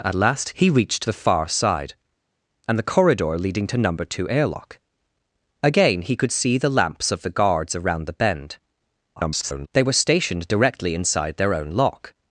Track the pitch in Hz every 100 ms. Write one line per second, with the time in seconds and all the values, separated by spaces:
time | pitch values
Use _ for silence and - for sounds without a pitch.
0 | 95 95 107 139 - - 185 135 104 -
1 | - - - 87 80 - 107 82 71 -
2 | _ _ _ _ _ _ - 113 - -
3 | 185 113 78 82 95 95 101 123 101 85
4 | 85 - 90 131 127 - - - _ _
5 | _ _ _ _ _ _ 147 170 170 90
6 | 90 123 123 - 127 127 147 131 85 -
7 | - 95 92 92 101 82 80 90 90 82
8 | 78 85 110 78 73 - _ _ _ _
9 | _ - 82 76 - 69 71 127 131 131
10 | - 170 - 87 87 104 127 - 90 82
11 | 90 87 78 78 98 82 76 95 135 -
12 | - _ _